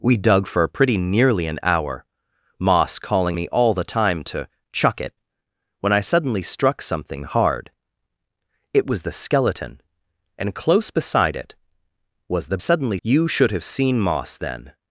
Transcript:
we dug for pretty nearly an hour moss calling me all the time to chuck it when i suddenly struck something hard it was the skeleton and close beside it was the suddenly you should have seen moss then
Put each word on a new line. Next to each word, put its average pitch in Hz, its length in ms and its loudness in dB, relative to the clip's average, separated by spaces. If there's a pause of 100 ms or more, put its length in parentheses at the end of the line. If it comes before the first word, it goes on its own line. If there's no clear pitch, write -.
we 120 160 2
dug 98 300 2
for 85 200 2
pretty 127 300 0
nearly 92 500 2
an 78 160 -6
hour 76 420 -2 (540)
moss 87 400 2
calling 90 380 -2
me 87 140 -4
all 120 260 2
the 87 100 -2
time 92 420 -2
to 71 220 -6 (240)
chuck - 300 0
it 64 140 -10 (640)
when 101 120 0
i 104 100 4
suddenly 131 400 0
struck - 400 -2
something 73 420 -6
hard 71 480 -2 (1000)
it 135 140 2
was 104 160 -2
the 80 80 -4
skeleton 95 680 -2 (580)
and 101 180 -4
close - 340 2
beside 90 460 0
it 64 180 -12 (760)
was 85 200 -2
the 95 100 -2
suddenly 131 460 0
you 151 240 2
should - 240 2
have 87 120 -4
seen 131 360 0
moss 80 380 -2
then 64 360 -10 (160)